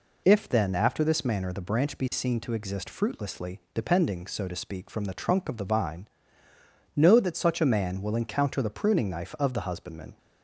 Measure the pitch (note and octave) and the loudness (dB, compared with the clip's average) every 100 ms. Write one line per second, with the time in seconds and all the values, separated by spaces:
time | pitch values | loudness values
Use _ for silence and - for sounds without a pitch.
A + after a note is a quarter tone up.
0 | _ _ F3+ G#3 - A#2 G2 F#2 A2 - | _ _ 4 4 4 2 2 2 2 2
1 | D#3 D#3+ B2+ G#2 F#2 F#2 F#2 A2 C#3 - | 0 0 0 0 -2 -4 -2 -2 -2 -2
2 | B2+ - B2+ A#2+ - A2+ G#2 G2 - - | -4 -2 -2 -2 -2 -4 -4 -6 -6 -2
3 | A3+ - - - F2+ F#2 _ - - F#3 | -2 -2 -10 -8 -8 -10 _ -6 0 2
4 | C#3+ F2 F2+ - F#2 G#2+ - F#2+ - A2 | 2 -2 -6 -6 -4 -6 -6 -8 -6 -6
5 | G2+ - - F#3 - A2+ F#2+ A2 E2 E2 | -4 -4 0 0 -2 -8 0 0 0 -6
6 | G2 _ _ _ _ _ _ _ _ - | -14 _ _ _ _ _ _ _ _ 4
7 | D#3+ A#3 F#3+ - E3+ E3 D3 A2 F2+ F#2+ | 6 6 4 0 -2 2 2 2 0 -2
8 | G#2 A2+ A#2 - C#3+ - A2+ - G#3 G3 | -2 -2 -2 0 0 0 -4 0 0 2
9 | G#2 F2+ E2 - C#3+ A#2+ F2+ E2+ D#2 D#2+ | 0 -4 -6 -2 -2 -2 -4 -6 -8 -12
10 | D#2+ - _ _ | -12 -16 _ _